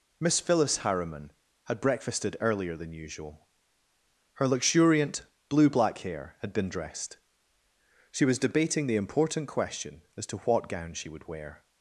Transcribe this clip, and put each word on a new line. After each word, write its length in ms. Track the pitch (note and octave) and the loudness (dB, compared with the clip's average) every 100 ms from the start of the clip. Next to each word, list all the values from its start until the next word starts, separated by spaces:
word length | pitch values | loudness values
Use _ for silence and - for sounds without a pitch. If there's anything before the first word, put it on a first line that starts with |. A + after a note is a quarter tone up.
| _ _ | _ _
Miss 200 | E3 - | 0 0
Phyllis 380 | - E3+ C#3+ - | 2 2 2 0
Harriman 540 | G#2+ F#2 E2 D2+ D2 _ _ _ | 0 -2 -4 -8 -14 _ _ _
had 160 | - A#2 | -8 0
breakfasted 560 | C3+ B2 - - G#2 - | 0 0 -4 -4 -6 -2
earlier 360 | A2+ G#2 F2+ | -2 0 -4
than 180 | D#2+ E2 | -6 -10
usual. 540 | D#2+ D#2 - D#2 D2+ _ _ _ _ _ _ _ _ _ | -12 -12 -12 -14 -16 _ _ _ _ _ _ _ _ _
Her 140 | - C3+ | 0 2
luxuriant, 800 | B2+ - E3+ E3 D#3 D3 - - _ _ | 2 4 6 6 6 2 -4 -14 _ _
blue 200 | D3 D3 | 6 6
black 300 | C3+ G#2+ - | 6 2 0
hair 400 | F#2+ D#2 C2+ _ | -8 -8 -10 _
had 120 | G#2 | -4
been 160 | G#2+ F#2+ | -2 -2
dressed 500 | F2 D#2 - - - _ _ _ _ _ _ _ _ _ - | -4 -8 -10 -12 -14 _ _ _ _ _ _ _ _ _ 0
she 80 | |
was 140 | C#3 B2+ | 2 2
debating 480 | B2+ D#3 D#3+ D#3+ C#3 | 0 0 0 -2 0
the 100 | A2 | 0
important 500 | G2 - D#3 E3 C#3+ | 0 0 0 -2 -6
question 540 | - G2 - - D2 _ - | -4 -4 -6 -12 -14 _ -14
as 80 | |
to 140 | - G2+ | -10 -6
what 320 | - A2+ - | 0 0 0
gown 240 | F#2+ E2+ | -8 -8
she 120 | E2 - | -12 -12
would 200 | D2+ - | -14 -12
wear. 400 | D#2 D2+ D2 _ _ | -12 -12 -16 _ _